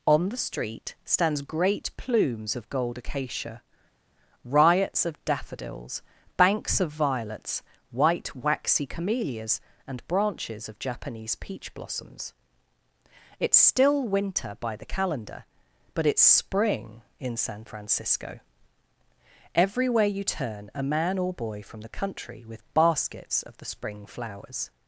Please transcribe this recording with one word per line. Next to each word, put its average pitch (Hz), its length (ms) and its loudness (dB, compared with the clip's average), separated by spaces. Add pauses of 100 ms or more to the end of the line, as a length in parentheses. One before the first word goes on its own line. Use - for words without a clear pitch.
On 156 220 6
the 240 80 -6
street - 580 -6 (100)
stands 151 380 2
great 175 520 0
plumes 131 600 0
of 120 140 -8
gold 123 280 -2
acacia, 120 640 -4 (840)
riots 160 600 4
of 156 180 -6
daffodils, 120 760 -4 (340)
banks 190 420 4
of 160 120 2
violets, 131 720 -2 (280)
white, 151 440 2
waxy 143 500 0
camellias 165 720 -2 (280)
and 127 200 -8
branches 180 640 -2
of 107 80 -14
Japanese 117 580 -6
peach - 380 -10
blossoms. - 600 -10 (1040)
It's - 180 4
still 277 500 6
winter 190 540 -2
by 110 160 -2
the - 80 -14
calendar 131 600 -2 (500)
but 156 100 2
it's - 180 6
spring 113 760 4 (180)
in 123 160 -4
San 110 300 -6
Francisco. - 760 -6 (1160)
Everywhere 226 500 4
you 202 180 0
turn 107 520 -4
a 139 80 -2
man 160 340 0
or 185 160 0
boy 107 300 -4
from 107 180 -12
the - 80 -10
country 113 580 -6
with 113 140 -10 (140)
baskets - 680 2
of - 140 -16
the - 80 -18
spring 104 400 -8
flowers. 113 640 -8 (180)